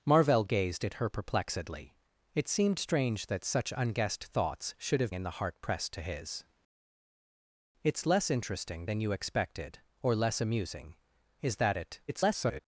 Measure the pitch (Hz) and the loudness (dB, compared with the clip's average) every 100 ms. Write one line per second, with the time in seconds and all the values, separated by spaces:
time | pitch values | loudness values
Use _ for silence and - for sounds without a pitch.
0 | - 156 143 120 104 104 92 87 104 - | 6 6 8 4 4 2 0 -2 -4 -2
1 | 113 - - 107 - 101 - - - _ | -2 -2 -2 -2 0 -4 -6 -10 -12 _
2 | _ _ _ 160 - - 202 185 - 156 | _ _ _ -4 -2 2 2 2 2 2
3 | 127 107 - 95 - 131 - - 120 110 | 2 0 -2 -4 0 -2 -2 -2 -2 0
4 | 104 - - - 82 65 - - - 135 | -2 -2 -4 0 0 -2 -10 -8 -2 0
5 | 120 92 92 - 95 - - 92 - - | 0 -2 -6 -4 -4 -4 -4 -4 -4 -6
6 | 87 73 - - - _ _ _ _ _ | -6 -6 -8 -12 -14 _ _ _ _ _
7 | _ _ _ _ _ _ _ _ 156 - | _ _ _ _ _ _ _ _ -2 0
8 | 156 190 - 127 - 95 - 82 87 107 | 2 2 2 -2 -2 -6 -6 -6 -2 0
9 | 107 98 - 110 92 - 71 - _ _ | 0 -2 -2 -2 -2 -4 -10 -12 _ _
10 | 131 110 113 - 110 117 90 - 76 - | 0 2 2 2 0 0 -2 -8 -14 -20
11 | _ _ _ _ 139 107 110 95 82 - | _ _ _ _ -4 2 2 2 -4 -10
12 | - - 196 - 120 - | -10 0 2 2 -2 -2